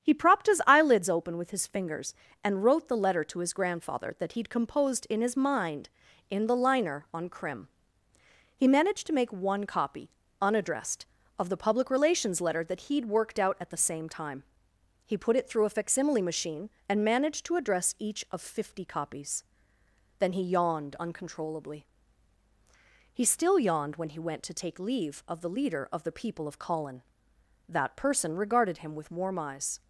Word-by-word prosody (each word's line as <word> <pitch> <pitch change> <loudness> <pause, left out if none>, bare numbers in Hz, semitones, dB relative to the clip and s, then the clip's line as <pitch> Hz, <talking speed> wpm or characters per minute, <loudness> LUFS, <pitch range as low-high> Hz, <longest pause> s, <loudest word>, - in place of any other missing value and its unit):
He 305 -2 +5
propped 385 +5 +6
his 405 -4 +6
eyelids 265 - +8
open 170 0 -1
with 175 0 -7
his 200 -3 0
fingers 175 -7 -5 0.3
and 200 -1 0
wrote 285 +5 +5
the 245 - 0
letter 190 -6 +2
to 175 - -9
his 175 -1 -1
grandfather 175 -3 -3
that 175 - -6
he'd 230 -3 -6
composed 245 +1 0
in 220 0 0
his 245 +2 0
mind 265 - 0 0.4
in 205 +3 0
the 245 0 +3
liner 245 - +2
on 165 +2 -6
Krim. - - -8 0.9
He 260 - +4
managed 315 +11 +4
to - - -2
make 245 -5 +1
one 195 +1 -1
copy, - - -4 0.3
unaddressed, 205 +1 0 0.3
of 200 -4 -3
the 195 - -2
public 245 +8 +1
relations 260 - +3
letter 165 -1 0
that 180 +2 -6
he'd 285 -4 -1
worked 220 +1 0
out 190 -1 +2
at 175 - -10
the 170 - -10
same 160 -1 +2
time. 145 -4 -9 0.6
He 210 - -3
put 230 +4 +2
it 255 - 0
through 220 -3 +2
a 210 - 0
facsimile 235 +3 +2
machine 170 +1 -3 0.2
and 210 +1 +2
managed 260 +8 +2
to 345 +1 0
address 200 - +2
each 215 -1 -6
of 185 -3 -7
fifty 200 -4 -8
copies. 145 -2 -5 0.8
Then 190 -2 +2
he 190 0 -2
yawned 170 -5 0
uncontrollably. 160 -4 -9 1.3
He 250 - 0
still 340 - +5
yawned 155 - +1
when 165 -2 -6
he 160 +2 -13
went 160 -2 -6
to 180 - -8
take 175 0 -7
leave 185 - -4
of 170 -1 -8
the 170 - -4
leader 250 - -2
of 170 -1 -6
the 165 - -4
people 200 -10 -7
of 145 - -12
Colin. 145 -7 -5 0.7
That - - -1
person 245 - +1
regarded 210 -3 +2
him 155 -2 -11
with 155 +2 -12
warm 185 +1 -4
eyes. 140 -7 -4
195 Hz, 180 wpm, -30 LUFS, 165-245 Hz, 1.3 s, eyelids